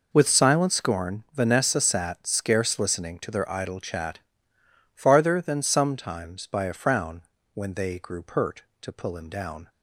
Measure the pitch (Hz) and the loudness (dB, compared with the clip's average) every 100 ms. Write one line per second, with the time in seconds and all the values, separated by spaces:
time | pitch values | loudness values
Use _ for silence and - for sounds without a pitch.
0 | _ 151 143 - 135 156 185 - - 92 | _ 4 6 6 6 6 2 0 0 -2
1 | 90 104 - - 117 120 127 151 - 95 | -2 -6 -10 -2 2 2 2 0 0 0
2 | 87 87 - - - 113 113 - 101 - | -4 -8 -6 -4 2 2 2 -2 -2 -2
3 | 85 87 - 104 - 95 92 92 - 92 | -6 -10 -6 -4 -4 -4 -6 -8 -8 -6
4 | 82 - _ _ _ _ _ _ _ _ | -6 -10 _ _ _ _ _ _ _ _
5 | 135 143 165 175 170 147 143 147 143 135 | 6 8 6 -2 -2 -4 2 2 2 -2
6 | - 85 82 90 - 104 95 - 135 123 | -8 -10 -12 -16 -6 -4 -4 -2 0 0
7 | 82 85 _ _ _ - 98 95 95 90 | -2 -12 _ _ _ -10 -8 -4 -4 -6
8 | - 87 - - 92 - _ _ - - | -8 -12 -4 -2 -2 -6 _ _ -16 -10
9 | 104 87 80 98 90 78 87 _ | -8 -8 -10 -8 -8 -10 -16 _